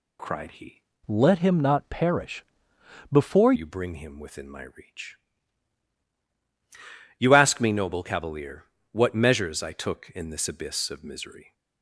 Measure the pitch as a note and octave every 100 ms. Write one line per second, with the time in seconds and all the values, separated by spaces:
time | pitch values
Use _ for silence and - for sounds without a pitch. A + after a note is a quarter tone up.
0 | _ _ - D#2 D2+ - - _ _ _
1 | - G#2 C#3 F#3+ F#3 F3 C#3 C#3+ _ -
2 | E3+ D#3 E2 - _ _ _ _ _ -
3 | - C#3+ - F#3+ A#3 C4 D#2 F#2 F2+ D#2
4 | D#2 C#2+ D2 - C#2 C#2 C2 - - -
5 | - - _ _ _ _ _ _ _ _
6 | _ _ _ _ _ _ _ - - -
7 | - _ B2 C#3+ C#3 - A2+ G#2 F#2 F2
8 | - F#2+ E2 D#2 C#2+ D2 _ _ _ G#2
9 | A#2+ A2 A#2+ B2+ F2 D2+ E2 - - F2
10 | - F#2 D#2+ D2+ - D2+ D2 - - D#2
11 | D2+ C2+ - D2 - _ _ _